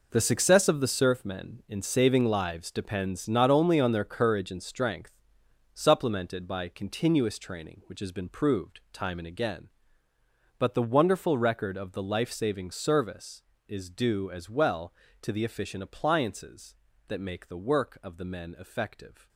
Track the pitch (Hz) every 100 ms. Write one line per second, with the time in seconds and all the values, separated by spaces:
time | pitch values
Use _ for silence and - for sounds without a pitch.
0 | _ 117 - 123 - 185 190 151 131 -
1 | 131 127 101 95 90 113 - 104 - 131
2 | 131 127 120 104 90 85 - - - 101
3 | 95 90 - 113 127 143 175 165 123 107
4 | 101 - 117 104 95 92 - - 123 80
5 | - _ _ _ _ _ _ - - 151
6 | 127 98 90 92 90 92 90 - 98 -
7 | 165 160 113 - - 87 80 85 _ -
8 | 98 90 90 - 147 110 - - _ -
9 | 95 87 85 87 117 82 - _ _ _
10 | _ _ _ _ _ _ 123 123 117 135
11 | 175 190 180 135 117 113 101 95 95 101
12 | 98 107 120 - 110 98 90 - - 151
13 | 104 90 - - _ _ _ 101 90 87
14 | 120 101 95 90 87 123 151 85 85 _
15 | _ _ - 104 113 - 98 95 95 -
16 | 151 165 113 - - - - _ _ _
17 | - 98 95 87 - 87 104 147 120 -
18 | 98 87 90 90 85 85 95 - 110 -
19 | - - _